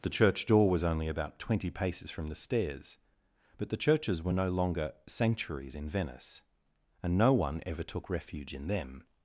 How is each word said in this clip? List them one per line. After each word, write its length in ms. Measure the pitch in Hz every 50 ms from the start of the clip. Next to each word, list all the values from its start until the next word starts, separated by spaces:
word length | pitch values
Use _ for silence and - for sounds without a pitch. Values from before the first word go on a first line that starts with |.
The 80 | - 90
church 380 | - - 113 98 92 - -
door 200 | - 110 107 107
was 160 | 95 92 82 82
only 240 | 85 80 80 80
about 300 | 80 76 78 76 76 -
twenty 320 | - - - 113 92 92 90
paces 400 | - - 104 92 85 - - -
from 200 | - - 80 78
the 120 | 73 -
stairs, 560 | - - 131 117 98 76 69 67 - - - _ _ _ _ _ _ _ _ _ _ _ _
but 100 | - -
the 100 | - -
churches 440 | - - 147 156 151 - - 92 80
were 120 | 80 90
no 160 | 90 92 95 92
longer 460 | 92 90 90 90 85 82 78 73 - _ _ -
sanctuaries 680 | - - 117 113 113 - - - 76 69 67 67 64
in 140 | 73 76 76
Venice; 540 | 80 101 90 67 62 62 - - - - _ _ _ _ _ _ _ _ _ _ _ _
and 140 | - 87 90
no 160 | 92 110 131
one 300 | 135 113 80 69 76 80 -
ever 180 | - 82 76
took 280 | 80 - - 90 - -
refuge 420 | 92 82 - - - 76 69 67
in 140 | 69 69 71
them. 400 | 85 104 92 71 64 65 65 - _ _ _